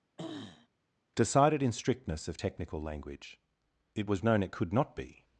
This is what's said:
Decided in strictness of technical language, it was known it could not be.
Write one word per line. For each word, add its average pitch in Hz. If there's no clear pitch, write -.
Decided 139
in 123
strictness -
of 85
technical 85
language, 76
it 101
was 101
known 110
it 92
could -
not 127
be. -